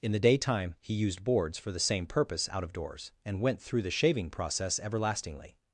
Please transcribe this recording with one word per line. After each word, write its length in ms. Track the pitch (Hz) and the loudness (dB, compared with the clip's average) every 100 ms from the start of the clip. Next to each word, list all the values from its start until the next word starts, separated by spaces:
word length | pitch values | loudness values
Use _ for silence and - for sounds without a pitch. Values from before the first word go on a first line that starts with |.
In 100 | 113 | 0
the 80 | 104 | 6
daytime 560 | 117 135 - 110 90 82 | 6 6 4 0 -2 -8
he 140 | - | -4
used 280 | 107 104 92 | 0 0 0
boards 360 | 107 120 80 85 | 2 2 2 -4
for 120 | 107 | -6
the 80 | 87 | -2
same 280 | - 98 87 | 0 0 0
purpose, 420 | 151 147 117 - | 0 0 0 -2
out 140 | 95 | -4
of 80 | 85 | -4
doors, 400 | 87 76 - - _ 104 | -6 -8 -10 -16 _ -6
and 160 | 98 | 0
went 180 | 127 113 | 0 -2
through 220 | - 123 | -2 0
the 80 | 92 | 0
shaving 400 | - 156 135 85 | 2 2 2 -4
process 500 | - 82 - 95 - | -4 -4 -2 -2 -4
everlastingly. 800 | 104 110 107 101 87 71 - _ _ | -2 -2 0 -2 -6 -12 -14 _ _